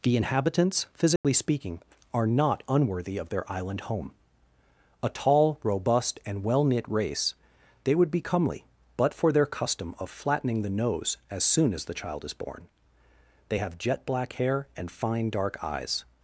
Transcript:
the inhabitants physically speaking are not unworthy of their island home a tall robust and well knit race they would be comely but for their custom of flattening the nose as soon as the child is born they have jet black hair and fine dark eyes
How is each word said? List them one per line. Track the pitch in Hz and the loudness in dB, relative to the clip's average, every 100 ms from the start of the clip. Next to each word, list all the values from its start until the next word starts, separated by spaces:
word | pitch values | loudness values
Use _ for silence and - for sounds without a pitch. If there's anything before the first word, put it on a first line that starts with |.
the | 127 120 | 4 2
inhabitants | 101 131 139 - 180 - - | 2 2 2 2 2 0 -6
physically | - 165 156 143 | 0 2 4 2
speaking | 131 - 147 95 85 - - _ | 2 0 -2 -4 -10 -14 -20 _
are | 120 | 0
not | 113 120 151 104 - | 2 4 4 2 2
unworthy | 139 127 90 87 95 | 2 4 0 -4 -6
of | 90 | -2
their | 98 - | -4 -2
island | 92 92 98 | -6 -4 -6
home | - 107 67 _ _ _ _ _ _ _ _ _ | -4 -6 -6 _ _ _ _ _ _ _ _ _
a | 143 | -6
tall | - - 147 156 147 | 0 4 6 4 2
robust | 110 98 92 120 - - | -2 0 2 2 0 -8
and | - 101 | -8 -4
well | 101 131 | 0 2
knit | 147 120 113 | 2 0 0
race | 107 92 73 - - _ _ _ _ | -2 -2 -2 -4 -6 _ _ _ _
they | - | 0
would | 160 170 | 2 2
be | 170 | 0
comely | - 175 143 73 - _ _ - | 0 0 0 -2 -12 _ _ 0
but | 131 | 0
for | - 165 | 2 2
their | 147 | 4
custom | 147 - 120 - 85 - | 2 0 -4 -2 -6 -8
of | 92 | -10
flattening | - 143 147 127 113 | -6 -2 0 0 -2
the | 101 | 0
nose | 98 120 85 - - _ | 0 0 0 -2 -6 _
as | 95 | -2
soon | - - 151 | 2 4 2
as | 82 | 0
the | - | -6
child | 85 90 76 | -8 -8 -8
is | - | -8
born | - - - 87 _ _ _ _ _ _ _ _ | -10 -12 -12 -18 _ _ _ _ _ _ _ _
they | 104 | -2
have | 98 87 | -2 -4
jet | 117 139 - | -2 -2 -2
black | 131 127 - | -4 -4 -2
hair | 127 139 139 - | 0 0 -4 -10
and | - | -10
fine | - 113 113 113 | -4 -2 0 -2
dark | 104 98 - | -2 -2 -4
eyes | 78 71 64 - - _ | -6 -6 -4 -6 -8 _